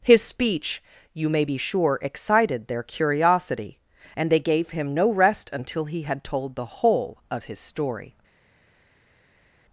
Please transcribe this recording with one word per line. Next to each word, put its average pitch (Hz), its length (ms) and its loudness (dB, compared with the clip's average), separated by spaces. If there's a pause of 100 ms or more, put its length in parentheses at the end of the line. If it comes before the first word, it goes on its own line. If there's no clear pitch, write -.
His 233 220 8
speech, - 580 -2 (320)
you 156 160 -2
may 156 160 2
be 143 140 -2
sure, 156 440 0
excited 156 680 0
their 117 160 -6
curiosity, 151 960 0 (360)
and 160 140 -2
they 160 100 6
gave 165 300 0
him 143 240 -6
no 196 180 2
rest 190 400 2
until 160 340 -6
he 156 180 -8
had 143 200 -6
told 135 320 -6
the 123 100 -6
whole 170 540 0 (120)
of 123 140 -8
his 107 140 -8
story. 117 580 -6 (1600)